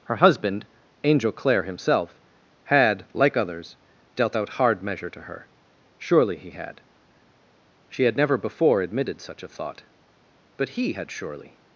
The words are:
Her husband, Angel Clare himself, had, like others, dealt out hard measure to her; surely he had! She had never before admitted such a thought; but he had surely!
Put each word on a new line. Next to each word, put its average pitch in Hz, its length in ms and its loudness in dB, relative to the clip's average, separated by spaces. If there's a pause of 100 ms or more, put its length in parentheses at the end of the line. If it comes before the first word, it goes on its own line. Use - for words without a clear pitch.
Her 113 120 -2
husband, 107 480 4 (380)
Angel 139 280 4
Clare 110 320 2
himself, 92 560 -2 (460)
had, 113 480 2
like 135 240 2
others, 87 400 -6 (380)
dealt 117 220 -2
out 107 160 -2
hard 113 320 2
measure 92 280 -6
to 82 120 -18
her; - 260 -16 (480)
surely 117 400 2
he 90 140 -16
had! 82 300 -12 (1080)
She - 160 -2
had 113 120 2
never 143 200 2
before 107 460 2
admitted 101 380 -4
such - 220 -14
a 90 60 -14
thought; 76 340 -10 (760)
but 135 140 -4
he 233 220 -4
had 92 200 -8
surely! - 460 -12 (180)